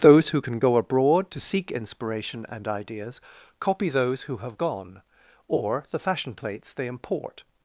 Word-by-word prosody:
Those 150 +1 +11
who 150 -3 +2
can 120 -4 -4
go 125 -3 +6
abroad 140 +10 +4
to - - -7
seek 195 -2 0
inspiration 110 0 -5
and 110 -3 -10
ideas 105 +3 -6 0.4
copy 195 -1 +1
those 130 -1 +1
who 130 -5 -6
have 115 0 -10
gone 95 - -4 0.5
or - - 0
the - - -3
fashion - - -1
plates - - -8
they 135 - -4
import. 125 0 -6
125 Hz, 165 wpm, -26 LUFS, 110-150 Hz, 0.5 s, Those